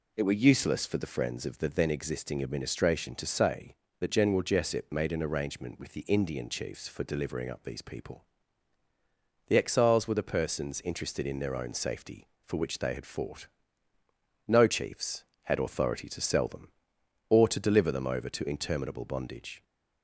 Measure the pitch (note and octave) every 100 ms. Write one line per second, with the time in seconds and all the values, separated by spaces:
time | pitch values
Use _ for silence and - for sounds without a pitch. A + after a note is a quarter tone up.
0 | _ - G2 G#2 C3 C3+ D#2 B1+ - C#2
1 | C2 - B1 A#1+ C2 - D#2 F2 D#2+ D2
2 | D2+ D#2 - D2 C2 C#2 C2 - F2+ D#2+
3 | - - - - G2 - - - _ _
4 | F2+ - G#2 F#2+ F2 F#2+ D#2+ C2 - D2+
5 | D#2 D#2+ D#2 D2+ C#2+ - B1 - - G2+
6 | - G#2 F2+ C#2 A#1 - G1+ - - -
7 | - D2 C#2 B1+ B1 B1 - A1+ - A#1
8 | - - _ _ _ _ _ _ _ _
9 | _ _ _ _ _ G2 - - A#2 A2+
10 | A2 G#2 - F2+ D#2+ - C#2+ C2+ F2 E2
11 | - - C#2 C#2 C#2 B1+ B1 - - A1+
12 | - G1+ - _ - E2 D#2+ - C2+ C2
13 | - - - - - _ _ _ _ _
14 | _ _ _ _ - A#2 A2+ - G1+ -
15 | - - _ _ - C#2 C2 - B1+ -
16 | - - - D2+ B1 - - _ _ _
17 | _ _ _ A2+ A2 G2+ G#2 G#2 D#2+ C2+
18 | B1+ B1+ B1 - - D2 - D2+ B1+ A#1
19 | A#1+ C2 B1+ A#1+ - - _ _ _ _